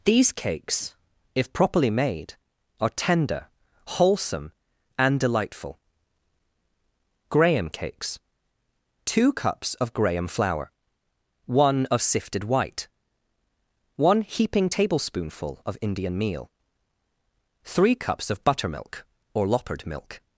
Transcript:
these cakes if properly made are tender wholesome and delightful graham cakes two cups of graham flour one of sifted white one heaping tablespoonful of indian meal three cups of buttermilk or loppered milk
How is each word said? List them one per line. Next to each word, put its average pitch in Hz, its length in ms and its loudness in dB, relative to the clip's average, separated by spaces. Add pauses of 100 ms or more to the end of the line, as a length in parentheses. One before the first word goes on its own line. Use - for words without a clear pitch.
these 240 280 6
cakes - 640 -6 (400)
if 131 180 -2
properly 170 380 2
made 107 420 -4 (480)
are 113 100 0
tender 156 560 0 (380)
wholesome 175 640 0 (460)
and 135 220 2
delightful 117 600 -4 (1500)
graham 147 400 4
cakes - 500 -8 (880)
two 247 260 4
cups - 440 -2
of 117 180 -4
graham 87 340 0
flour 82 440 -2 (720)
one 135 460 4
of 117 100 2
sifted - 420 -2
white 110 460 -4 (1040)
one 196 280 4
heaping 202 460 0
tablespoonful 98 1000 -2
of 98 160 -6
indian 95 360 -4
meal 95 320 -4 (1160)
three 220 300 4
cups - 360 -4
of 104 120 -4
buttermilk 80 640 -2 (300)
or 101 120 2
loppered - 380 -2
milk - 360 -10 (180)